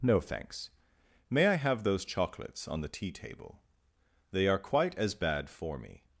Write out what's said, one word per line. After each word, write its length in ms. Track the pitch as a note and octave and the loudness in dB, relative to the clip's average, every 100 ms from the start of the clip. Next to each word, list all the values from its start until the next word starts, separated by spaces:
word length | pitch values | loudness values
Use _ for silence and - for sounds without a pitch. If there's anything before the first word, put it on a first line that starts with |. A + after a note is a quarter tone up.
"No, 180 | B2 G2+ | 4 2
thanks. 500 | - A#1 - - - _ _ _ _ _ _ | 2 -8 -8 -14 -16 _ _ _ _ _ _
May 180 | C3 G3 | 2 4
I 80 | |
have 280 | F3+ C#3 A#2+ | 4 2 2
those 220 | G2+ F#2+ | 2 2
chocolates 640 | - - F2 - - - - | 0 -2 -2 -2 -12 -12 -6
on 140 | D#2 | -6
the 80 | D#2 | -6
tea 220 | - F#2+ | -6 -8
table? 500 | - - - - - _ _ _ _ _ _ _ | -8 -14 -14 -16 -20 _ _ _ _ _ _ _
They 160 | F#2+ F#2+ | 2 4
are 120 | F#2+ | 4
quite 380 | - C#3+ F3 - | 2 2 2 0
as 180 | G#2 | -2
bad 340 | - E2 D2 C2+ | 0 0 0 -4
for 280 | - E2 C#2 | -8 -8 -8
me. 260 | G#1 G1+ _ _ | -10 -18 _ _